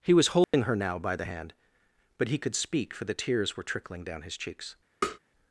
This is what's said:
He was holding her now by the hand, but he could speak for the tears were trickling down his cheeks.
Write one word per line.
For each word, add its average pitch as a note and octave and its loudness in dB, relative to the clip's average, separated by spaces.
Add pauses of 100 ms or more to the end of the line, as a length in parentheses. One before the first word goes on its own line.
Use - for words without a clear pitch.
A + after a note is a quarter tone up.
He F3+ 4
was E3+ 8
holding F3 4
her A#2+ 0
now F#2+ -2
by F#2 -2
the F2 -6
hand, E2+ -8 (640)
but A#2+ 2
he C#3 0
could - -2
speak - -2
for - -8
the G2 -4
tears A2 -2
were F#2 -8
trickling - -8
down E2 -8
his E2+ -12
cheeks. - -12 (760)